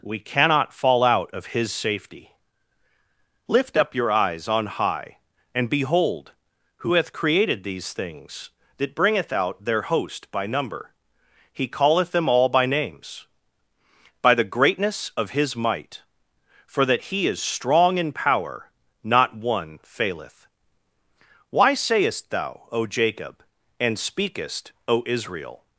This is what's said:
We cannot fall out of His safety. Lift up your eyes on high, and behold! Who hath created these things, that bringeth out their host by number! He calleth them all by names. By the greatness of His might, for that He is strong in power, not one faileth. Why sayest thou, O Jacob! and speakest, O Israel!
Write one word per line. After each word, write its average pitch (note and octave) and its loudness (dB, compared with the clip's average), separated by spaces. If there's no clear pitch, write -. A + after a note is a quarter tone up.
We G#2+ -6
cannot D3 2
fall B2+ 4
out A2+ 4
of F#2+ -12
His A#2 -2
safety. - -8
Lift B3 2
up D3+ 2
your A#2+ 0
eyes F#2 0
on A2 0
high, G2 -4
and B2 -2
behold! C3+ -2
Who F3 -2
hath E3+ 0
created D#3 -2
these F#2 -8
things, D#2+ -10
that C3+ -4
bringeth G3 0
out G2 -4
their A2 0
host A#2+ -4
by G2+ -4
number! G#2+ -6
He C3 -4
calleth D#3+ 2
them E3 0
all B2 4
by B2+ 4
names. B2+ -6
By B2 6
the A#2 2
greatness E3 0
of G#2 -4
His C#3+ -2
might, A2+ -4
for C3+ 0
that B2 2
He F#3+ -2
is F#2 -2
strong F3 2
in D#3+ -4
power, F2+ -2
not A#2 4
one G2+ -4
faileth. E2+ -6
Why A#3+ 6
sayest G3+ 0
thou, D2+ -6
O A2+ -2
Jacob! G#2 -2
and A#2 0
speakest, - -6
O A#2+ 2
Israel! F#2 -6